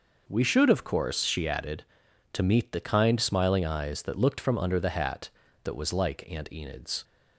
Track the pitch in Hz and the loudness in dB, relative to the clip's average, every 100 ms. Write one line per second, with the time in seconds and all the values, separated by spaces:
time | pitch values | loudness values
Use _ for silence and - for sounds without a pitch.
0 | _ _ _ 104 131 254 277 160 - 85 | _ _ _ 0 2 4 6 4 2 -2
1 | 64 - - - 78 71 73 78 - _ | 0 -2 -2 -2 -2 -2 -4 -8 -10 _
2 | _ _ _ - 92 113 - 85 - 107 | _ _ _ 0 4 4 2 -8 0 4
3 | 113 117 - 95 92 95 82 78 73 71 | 4 2 0 2 2 2 0 -2 -4 -6
4 | - 71 131 - - 117 92 90 87 87 | -6 0 0 0 -2 -2 0 0 0 -2
5 | 69 - - _ _ _ - 62 76 90 | -4 -4 -12 _ _ _ -8 -6 -4 0
6 | 87 71 - 80 73 78 71 - - - | -2 -4 -10 -10 -8 -10 -12 -12 -10 -12
7 | - _ _ | -12 _ _